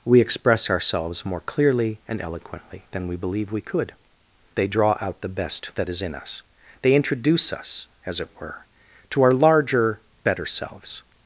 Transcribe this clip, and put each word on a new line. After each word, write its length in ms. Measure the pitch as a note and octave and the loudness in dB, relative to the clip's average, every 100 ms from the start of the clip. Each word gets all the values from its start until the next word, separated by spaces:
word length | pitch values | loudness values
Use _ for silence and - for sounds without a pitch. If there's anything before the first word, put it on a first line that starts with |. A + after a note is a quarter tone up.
We 160 | - B2 | 8 6
express 500 | A#2 - B2+ A2 - | 6 2 2 2 2
ourselves 560 | F2+ - F2 E2 F2 | 0 0 -2 -4 -6
more 160 | G2+ F2+ | -6 -6
clearly 580 | - - D3 B2 A2+ G#2+ - | -6 0 2 2 -2 -4 -8
and 140 | A2 | -8
eloquently 640 | E2 E2 - E2 _ F#2+ _ | -6 -10 -12 -16 _ -20 _
than 160 | F#2+ F2+ | -8 -6
we 80 | |
believe 360 | F2 F#2 G#2 G2+ | -4 -4 -4 -4
we 100 | G#2+ | -6
could. 320 | - F3 A#2+ - _ _ _ _ _ | -4 -4 -4 -10 _ _ _ _ _
They 120 | - G2+ | -2 0
draw 300 | G#2 G#2+ G#2 | 2 2 2
out 220 | G2 F2+ | -4 -6
the 80 | F#2 | -8
best 460 | F#2 E2 - - | -6 -6 -8 -8
that 140 | - F2 | -6 -4
is 120 | F2 | -4
in 140 | F#2 | -6
us; 260 | C#2+ - - _ _ - - | -8 -12 -16 _ _ -20 0
they 140 | C3 | 4
introduce 580 | C#3 C#3 C3 C3 E3 - | 4 2 0 2 2 0
us, 340 | - - - - _ | -6 -10 -12 -14 _
as 140 | - E2 | -10 -8
it 100 | D#2+ - | -8 -10
were, 260 | E2 - _ _ _ - _ | -14 -14 _ _ _ -20 _
to 100 | C#3 | 4
our 120 | B2+ | 4
larger, 680 | C3 D#3 D#3+ C3 C3 A2+ G#2+ _ _ | 6 6 6 4 0 0 -2 _ _
better 220 | A2 F2 | -2 -2
selves. 580 | D#2 - D2 - - - _ _ | -4 -6 -8 -12 -16 -16 _ _